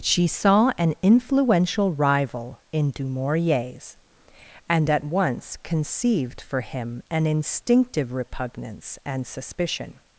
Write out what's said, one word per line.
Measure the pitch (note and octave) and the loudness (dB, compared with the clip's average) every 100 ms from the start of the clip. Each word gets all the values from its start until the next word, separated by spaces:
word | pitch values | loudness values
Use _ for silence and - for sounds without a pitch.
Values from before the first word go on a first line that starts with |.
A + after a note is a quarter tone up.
She | - - | 0 0
saw | F3 - G3+ G3+ B3 - | 0 2 4 6 4 2
an | E3 - | 0 2
influential | F#3+ A#3+ - C4+ B3+ F3+ F3+ - G3 | 6 6 6 2 4 4 2 0 0
rival | C#3+ C#3+ C#3+ C#3 B2 A#2 C3 _ | 2 2 2 0 -4 -10 -14 _
in | D#3 D3 | -2 -2
Dumouriez, | C3 C3+ C3 C3+ D#3+ E3+ C3+ B2 C3+ - - _ _ _ - - - - | -2 -4 -2 0 0 2 0 -2 -12 -20 -20 _ _ _ -20 -20 -20 -2
and | E3 D3+ | 0 2
at | D3 | 2
once | C#3+ F3+ E3 A#2+ - - | 0 0 0 -2 -8 -16
conceived | - D#3+ D3+ - A#3+ G#3 B2+ - | -4 -2 -2 -2 0 0 -2 -8
for | - C3+ | -6 -6
him | A#2 C3+ A#2 A#2+ - | -4 -6 -6 -8 -6
an | D#3+ D#3 | 0 2
instinctive | D#3 D3+ - - B3 A#3+ D#3 B2 | 0 -2 -6 2 4 4 -2 -4
repugnance | B2+ B2 - B2+ B2 A#2+ G2+ - - | -6 -6 -6 -8 -8 -12 -12 -16 -12
and | D3 C3+ B2+ | -8 -6 -6
suspicion. | - - - F3 - A#2+ - _ | -10 -12 -6 -4 -4 -10 -14 _